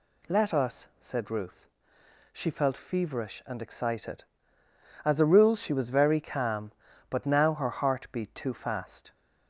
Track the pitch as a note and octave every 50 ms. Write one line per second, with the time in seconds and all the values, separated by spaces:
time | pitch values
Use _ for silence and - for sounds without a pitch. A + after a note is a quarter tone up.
0 | _ _ _ _ - - F3 G#3 G#3+ G3 F3 D3 C3 A#2+ - - - _ _ _
1 | - - - B2 G#2+ - A2+ G#2+ F#2+ F2 - - - _ _ _ _ _ _ _
2 | _ - - - - _ _ - - E3 - - D3+ C#3 C3 - - - - F3+
3 | F3+ D#3 C#3 A#2+ A2 G#2 - - _ - B2+ A2+ A2+ - - - B2 A#2 A#2 G#2+
4 | - - - - - _ _ _ _ _ _ _ _ _ _ _ _ - - -
5 | - D3+ D3 C#3+ D#3 D3+ F3 G#3 G#3+ A3 A3+ G#3+ - - D3+ C3 B2 B2 B2 C#3
6 | C#3+ D3+ D#3 D3+ - - - C#3+ B2+ A#2 A2 G#2+ G#2+ G#2+ _ _ _ - - -
7 | _ _ - B2+ - C#3 C#3+ C#3+ D3+ D#3+ D#3 D3 C#3 B2 - - C#3+ C3+ C3 B2
8 | - - - A#2+ A2 - _ - - C3+ A#2+ - - A#2+ A2 F#2+ F2 - - -
9 | - - _ _ _ _ _ _ _